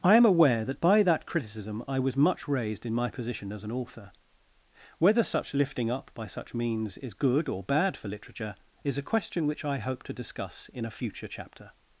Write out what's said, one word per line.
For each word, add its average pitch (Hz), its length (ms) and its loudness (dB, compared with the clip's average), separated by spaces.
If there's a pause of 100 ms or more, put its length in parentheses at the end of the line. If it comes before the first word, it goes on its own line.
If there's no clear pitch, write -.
I 185 120 8
am 240 100 8
aware 147 400 6
that 120 160 -4
by 202 220 6
that 175 240 2
criticism 107 600 -4
I 135 120 0
was 131 180 0
much 151 300 2
raised 117 400 -2
in 113 60 0
my 120 180 0
position 113 400 -6
as 104 120 -8
an 107 80 -6
author. 120 400 -8 (840)
Whether 202 240 6
such - 320 -2
lifting 135 380 0
up 131 240 -4
by 110 100 -6
such - 300 -10
means 113 420 -2
is 117 160 -10
good 139 340 2
or 98 140 -4
bad 151 340 0
for - 120 -10
literature 104 480 -8 (280)
is 135 140 -2
a 143 60 -4
question 185 420 -2
which 147 180 -2
I 143 140 -2
hope 127 260 -4
to - 100 -10
discuss - 600 -8
in 117 120 -4
a 113 40 -6
future 110 380 -6
chapter. 101 460 -14 (260)